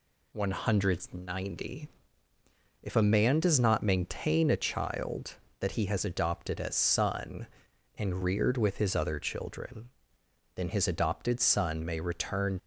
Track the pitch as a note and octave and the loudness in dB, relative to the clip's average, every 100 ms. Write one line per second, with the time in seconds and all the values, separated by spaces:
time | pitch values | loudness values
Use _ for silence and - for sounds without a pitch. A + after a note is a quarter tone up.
0 | _ _ _ A2 G2 - - G#2 G2 F2 | _ _ _ -2 -2 0 2 4 4 0
1 | - F2+ F2+ F2+ G2 F2 - - D3+ _ | -2 -10 -6 -4 -4 -6 -8 -8 -12 _
2 | _ _ _ _ _ _ _ _ G#2+ - | _ _ _ _ _ _ _ _ -2 2
3 | G#2+ G#2 A2+ D3+ F3 C#3+ A#2+ A2 G#2 F#2 | 4 6 4 4 2 4 4 4 4 2
4 | F2 - D#3 D#3+ D#3 G#2 - - - - | 0 -4 0 2 2 2 0 -4 -4 -4
5 | - - C3 - _ _ G2 - G2 G2+ | -4 -6 -8 -16 _ _ -4 -2 -2 0
6 | G2 F2 E2+ E2+ - E2+ E2+ - - - | -2 0 -2 -2 -4 -4 -2 -2 0 2
7 | G#2 - - F2 A#2 - _ _ _ - | 0 -2 -8 -10 -12 -16 _ _ _ -4
8 | G#2 F2+ F#2 G2+ A#2+ B2+ G#2 - G2+ F2 | -2 0 0 2 2 2 0 2 0 2
9 | D#2+ D2+ - - G2 - - - A#2+ _ | 0 -2 -4 -6 -8 -8 -10 -12 -16 _
10 | _ _ _ _ _ - F2 G2+ F#2 E2 | _ _ _ _ _ -6 -2 0 0 0
11 | D#2+ - A#2+ B2 - - E2+ D#2+ E2 E2 | 0 0 -2 0 2 2 0 -2 -4 -4
12 | E2+ - - G2 G2 F#2+ | -4 -4 -4 0 0 0